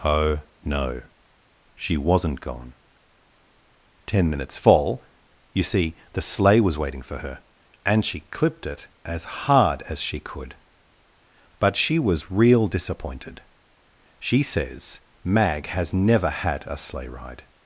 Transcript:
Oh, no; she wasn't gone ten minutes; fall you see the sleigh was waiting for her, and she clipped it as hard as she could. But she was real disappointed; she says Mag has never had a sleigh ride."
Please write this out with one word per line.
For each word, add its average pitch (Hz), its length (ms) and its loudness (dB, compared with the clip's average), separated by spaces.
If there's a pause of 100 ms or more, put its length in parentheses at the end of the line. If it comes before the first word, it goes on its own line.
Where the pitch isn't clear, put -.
Oh, 76 360 2 (240)
no; 69 400 -4 (720)
she - 220 -4
wasn't 78 440 0
gone 62 320 -12 (1400)
ten 90 180 4
minutes; 71 280 -4
fall 92 460 4 (500)
you 95 100 0
see 85 320 0 (160)
the 95 100 -4
sleigh 101 380 4
was 90 180 2
waiting 69 240 -6
for 69 180 -12
her, 67 220 -12 (440)
and 107 180 2
she - 180 -6
clipped - 440 -4
it 73 240 -10 (160)
as 85 180 -6
hard 107 600 2
as - 180 -8
she - 180 -6
could. 67 360 -12 (1040)
But 101 180 2
she - 200 0
was 101 320 0
real 113 380 6
disappointed; - 760 -6 (760)
she 139 240 0
says - 560 -4 (240)
Mag 90 440 2
has 87 260 -4
never 95 360 4
had 73 380 -4
a 73 80 -6
sleigh 65 320 -8
ride." 62 360 -14 (220)